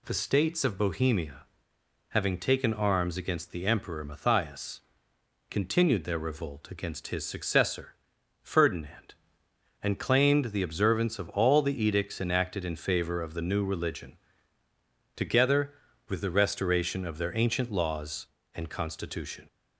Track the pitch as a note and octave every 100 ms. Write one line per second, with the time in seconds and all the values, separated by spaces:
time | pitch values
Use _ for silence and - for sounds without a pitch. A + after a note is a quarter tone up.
0 | - G2+ - C#3 D#3+ - B2+ F#2+ G2+ F2+
1 | B2+ G#2 D2+ C#2 - _ _ _ _ _
2 | _ A2+ G2 F#2 - C3 A#2+ G#2 G#2 F#2
3 | F2 E2+ F2+ F2 - F2 F#2+ A2 - D#2+
4 | D2+ D2+ B2 A2 D2+ C#2+ - - _ _
5 | _ _ _ _ _ - F2+ - F3+ G2+
6 | D#2+ E2 D#2+ D2+ D#2+ C#2+ - E2 F2 D#2+
7 | - E2 - F2+ - C#3 B2 - - _
8 | _ _ _ _ - D#3+ C#3+ F#2 D2+ -
9 | - - _ _ _ _ _ _ G#2 G2
10 | - C3 C#3+ D3 B2 G2+ F2 D#2 G#2+ A2+
11 | A2+ - E2 G2+ A#2+ D3 C#3 C#3 G#2+ G2+
12 | G2+ - F2+ F2+ F2+ G2 F2+ D#2+ - F2+
13 | E2+ F2 E2 D#2+ E2+ G2+ G2 F#2 E2+ D#2+
14 | C2 - _ _ _ _ _ _ _ _
15 | _ - F2+ A#2 B2 C#3+ C#3+ - _ _
16 | _ F2+ F#2+ F2+ G2+ - F2+ F2+ E2+ F#2+
17 | F2+ D#2 E2+ A2 A#2 - A#2+ G2 E2 D#2
18 | D2+ - - _ _ - D#2+ - D#2+ -
19 | E2 - D2 - - _ _